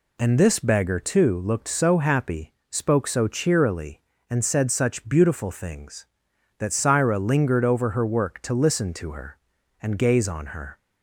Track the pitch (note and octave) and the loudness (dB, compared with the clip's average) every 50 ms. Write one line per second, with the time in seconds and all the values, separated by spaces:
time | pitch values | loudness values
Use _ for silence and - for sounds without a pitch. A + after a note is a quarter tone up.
0 | _ _ _ - A#2+ A#2+ A#2+ B2 F3+ A3+ - - - A2+ A2 G#2 F#2+ F2 F#2 F2 | _ _ _ -2 0 2 4 4 4 4 4 0 0 2 2 2 2 0 -2 -2
1 | - - - G3 F3+ B2 F2+ F2 F2+ G2+ A2+ A2+ _ - - - E3 E3 F3+ F3 | -4 0 2 4 4 4 2 0 -2 -2 -4 -4 _ -8 -4 0 2 2 2 2
2 | C#3+ D3+ C#3+ C3 - - E2+ D#2+ D2+ - _ _ _ _ - - - - D3 C#3+ | 2 0 0 0 -2 -4 -8 -8 -8 -14 _ _ _ _ -10 -6 0 2 2 2
3 | - - - B2+ A2+ G#2+ - - - F3 F3 E3+ D3 A2+ F#2 E2 D#2 D2 D2 _ | 2 0 -2 0 0 0 -2 -2 0 2 2 4 2 2 0 -4 -8 -10 -14 _
4 | _ _ _ _ _ _ A#2+ A#2+ A#2 - - D3 C3+ B2 - - C3+ A#2+ - - | _ _ _ _ _ _ -4 -2 -2 0 0 0 0 0 0 -2 -2 -2 -4 -6
5 | _ A2 C3 D#3+ F3+ E3+ D3 - A2 F#2 - - - E2+ D#2 C#2+ D2 - - - | _ 0 4 4 4 4 2 -2 -6 -8 -8 -8 -10 -10 -10 -12 -14 -16 -18 -20
6 | - _ _ _ _ _ _ _ _ _ _ _ G#2+ G#2+ - - - C#3+ C#3 C#3+ | -20 _ _ _ _ _ _ _ _ _ _ _ -6 -4 -4 0 2 2 4 4
7 | C3+ A#2+ G#2+ G2 F#2+ G#2+ C3+ D3 D3+ B2+ B2+ B2 A#2+ A#2+ B2 A#2+ B2 A2+ G#2 B2 | 4 2 0 0 0 0 2 2 2 2 2 2 2 2 2 0 0 -2 -2 -2
8 | A#2 A2 A2+ A#2 G#2 F2 _ - - - B2+ A#2+ C#3+ D#3+ - - A2 F2+ E2+ - | -2 0 0 -2 -2 -2 _ -12 -8 -4 -2 0 2 0 0 0 -4 -6 -6 -8
9 | - D#2+ D2 D2 C2 C2+ - _ _ _ _ _ _ _ _ _ - A2 G#2+ F#2 | -10 -10 -10 -10 -14 -14 -18 _ _ _ _ _ _ _ _ _ -6 -6 -2 0
10 | B2 A#2+ B2 B2 A2 G2+ E2+ D#2 D2+ - - E2 C#2+ C#2 - _ _ _ _ _ | 2 4 4 2 2 0 -6 -8 -10 -10 -12 -12 -12 -14 -16 _ _ _ _ _